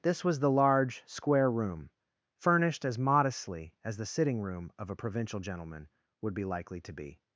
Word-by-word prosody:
This 175 +1 0
was 170 -5 +2
the 145 0 +4
large 135 -2 +4
square 135 -3 +2
room 95 - -4 0.5
furnished 170 -5 +3
as 125 -3 -2
modestly 125 - +1
as 110 -1 -7
the 110 - -6
sitting 140 -3 0
room 90 -4 -8
of 105 -2 -10
a 100 - -6
provincial 110 -1 -5
gentleman 80 -5 -10 0.3
would 110 -3 -5
be 100 - -4
likely 90 -1 -7
to - - -14
be. 70 -2 -14
110 Hz, 180 wpm, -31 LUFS, 90-140 Hz, 0.5 s, the